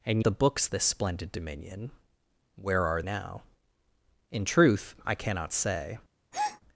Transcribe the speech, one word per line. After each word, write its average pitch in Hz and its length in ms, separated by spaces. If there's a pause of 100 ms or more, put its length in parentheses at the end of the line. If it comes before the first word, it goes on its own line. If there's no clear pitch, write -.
And 110 200
the 110 60
books - 360
this - 180
splendid - 460
dominion, 87 600 (640)
where 95 300
are 82 180
now? 95 420 (880)
In 101 140
truth, 131 500 (100)
I 110 100
cannot 87 380
say. 90 460 (760)